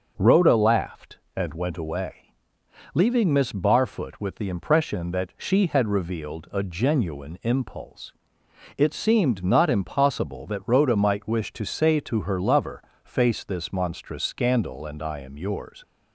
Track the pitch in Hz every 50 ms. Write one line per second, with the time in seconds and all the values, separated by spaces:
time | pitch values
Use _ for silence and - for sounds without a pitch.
0 | _ _ _ - 92 113 139 170 175 160 123 110 104 110 117 101 65 - - -
1 | - _ - _ _ _ _ 95 90 78 78 82 90 90 85 90 82 78 80 92
2 | 95 87 - - _ _ _ _ _ _ _ _ _ _ _ - - - _ 147
3 | 190 240 233 240 220 175 143 143 135 - - 98 85 101 113 131 131 - - -
4 | 76 67 - - 101 98 - - 107 95 90 85 - - 147 160 151 - - 90
5 | 85 87 85 92 92 - _ _ - - 185 202 208 156 - 139 120 104 101 98
6 | 87 82 92 82 73 76 78 82 80 - - 101 101 95 82 85 113 139 160 143
7 | 101 82 73 71 69 73 85 - - 117 123 135 120 - - 78 60 57 - -
8 | - - _ _ _ _ _ _ _ _ _ - - - - - 143 156 - -
9 | - 214 233 226 185 139 110 92 87 90 113 139 170 165 123 101 92 - - 143
10 | 139 139 - - 101 71 65 65 - 90 107 101 - - 120 135 151 131 113 104
11 | 101 104 101 101 - - 113 113 104 - _ - 104 - - - 156 160 156 151
12 | - - 120 107 80 95 98 90 92 110 135 147 95 71 64 - _ _ _ _
13 | _ - - - 123 123 110 - - - 98 87 - - - 92 90 85 80 -
14 | - - - - - - - - 123 123 127 123 92 67 64 67 76 76 73 76
15 | 78 78 76 73 67 67 69 73 85 101 101 76 62 - _ - - _ _ _
16 | _ _